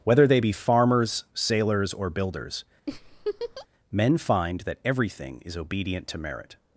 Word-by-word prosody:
Whether 120 +6 +7
they 135 -2 +6
be 115 -4 +2
farmers, 120 +1 +3
sailors, 105 -4 +1
or 95 -2 -5
builders, 95 -1 -5 1.3
men 115 +11 +3
find 90 - 0
that - - -7
everything 100 - -3
is 85 0 -10
obedient 90 +2 -5
to - - -7
merit. 75 -4 -10
100 Hz, 135 wpm, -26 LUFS, 90-120 Hz, 1.3 s, Whether